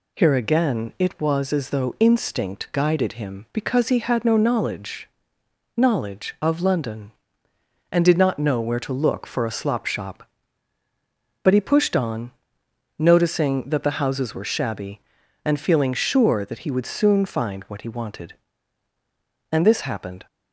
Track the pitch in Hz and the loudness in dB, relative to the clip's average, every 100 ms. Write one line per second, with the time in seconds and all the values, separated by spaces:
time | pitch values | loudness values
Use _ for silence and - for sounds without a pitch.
0 | _ - 160 135 107 151 165 117 113 _ | _ 2 2 2 2 0 2 0 -4 _
1 | 180 - 151 139 135 147 135 139 127 - | -2 0 0 0 0 -2 0 -2 -2 2
2 | 226 233 - - 95 98 - - 151 156 | 4 4 0 -4 -4 -6 -6 -2 -2 0
3 | 110 113 98 98 - - - 247 226 247 | -2 -4 -8 -10 -8 -8 0 0 2 0
4 | - 233 233 220 220 240 131 90 104 - | 0 0 2 2 2 2 -2 -4 -10 -14
5 | - _ _ _ _ _ _ - 254 196 | -16 _ _ _ _ _ _ 0 2 2
6 | 104 98 - - 156 165 185 180 123 110 | -4 -8 -14 -4 -2 0 0 0 -2 -8
7 | 104 _ _ _ _ _ _ _ _ 175 | -14 _ _ _ _ _ _ _ _ 2
8 | 175 170 185 185 147 123 113 120 - 131 | 4 6 4 2 0 0 -2 -4 -4 0
9 | 151 117 - - 117 - 151 120 - - | 0 0 -6 -4 -4 -2 -4 -4 -4 -8
10 | 98 - - _ _ _ _ _ _ _ | -8 -12 -20 _ _ _ _ _ _ _
11 | _ _ _ _ - 202 - 285 - 147 | _ _ _ _ 4 4 4 0 2 -2
12 | 117 110 120 _ _ _ _ _ _ - | -2 -4 -8 _ _ _ _ _ _ 0
13 | 160 170 170 - 143 135 135 147 147 143 | 6 6 4 0 0 0 -2 -2 -2 -2
14 | 135 135 123 - 101 - 123 107 98 101 | -2 -2 -4 -6 -8 -4 -4 -4 -8 -12
15 | _ _ _ _ 147 147 - 156 135 131 | _ _ _ _ -4 -2 2 2 2 -2
16 | - 269 214 110 101 120 156 127 123 - | 0 2 4 2 -2 -6 -4 -4 -6 0
17 | 208 202 190 156 113 98 - 104 117 117 | 2 2 0 -2 -4 -6 -10 -10 -8 -8
18 | 113 - 85 - _ _ _ _ _ _ | -8 -10 -16 -16 _ _ _ _ _ _
19 | _ _ _ _ _ 160 180 226 - 104 | _ _ _ _ _ 2 4 2 -2 -6
20 | 92 92 - _ _ | -8 -12 -18 _ _